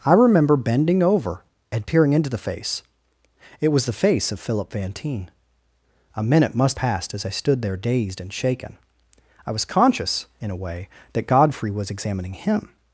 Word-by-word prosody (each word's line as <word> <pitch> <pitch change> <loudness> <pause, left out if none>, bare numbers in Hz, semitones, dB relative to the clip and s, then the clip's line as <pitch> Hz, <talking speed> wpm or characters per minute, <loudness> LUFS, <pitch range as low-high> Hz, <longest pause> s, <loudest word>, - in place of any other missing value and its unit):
I - - +5
remember 175 -9 +7
bending 150 +9 +2
over 190 +2 +1 0.3
and 115 -3 -4
peering 160 -1 +4
into 150 -1 +2
the 115 -4 -4
face - - -5 0.8
It 155 - +2
was 140 -5 +3
the 120 - -3
face 190 - +2
of 105 - -7
Philip 105 -5 -4
Vantine. 100 - -6 0.9
A 110 - -4
minute 145 +3 +4
must 135 +2 +2
passed 110 -10 -3
as 105 -1 -6
I - - -5
stood 135 +6 0
there 100 -4 -3
dazed 110 -2 -2
and 90 +2 -11
shaken. 130 +3 -4 0.7
I - - -7
was 110 -1 -2
conscious, 255 +1 +2 0.2
in 110 - -7
a 95 - -6
way, 90 0 -9 0.2
that - - -3
Godfrey 130 -5 +4
was 100 0 -5
examining 95 -2 -6
him. 210 - -3
120 Hz, 175 wpm, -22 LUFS, 100-150 Hz, 0.9 s, remember